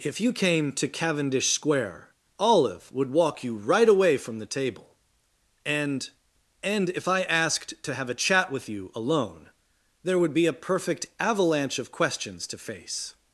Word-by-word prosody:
If 150 +3 -4
you 245 +4 +1
came 170 -9 +2
to 150 +3 -1
Cavendish 145 -4 0
Square, 145 -3 0 0.3
Olive - - +3
would 130 0 -2
walk 160 0 +2
you 120 -2 -5
right 160 - +4
away 195 -4 +7
from 115 -3 -9
the 105 - -11
table, 135 +1 -5 0.7
and 145 -2 -1 0.5
and 195 -1 0
if 180 - -5
I 185 +1 +3
asked 165 -3 +1
to 150 - -4
have 130 -1 -6
a 125 - -4
chat 185 +2 +4
with 135 -4 -7
you 100 -3 -10
alone, 110 - -2 0.5
there 185 +1 +1
would 170 -3 +3
be 165 +1 +3
a 160 - +2
perfect 180 -2 -3
avalanche 165 - +1
of - - -8
questions 90 -5 -2
to - - -9
face." - - -8
150 Hz, 165 wpm, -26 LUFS, 130-180 Hz, 0.7 s, away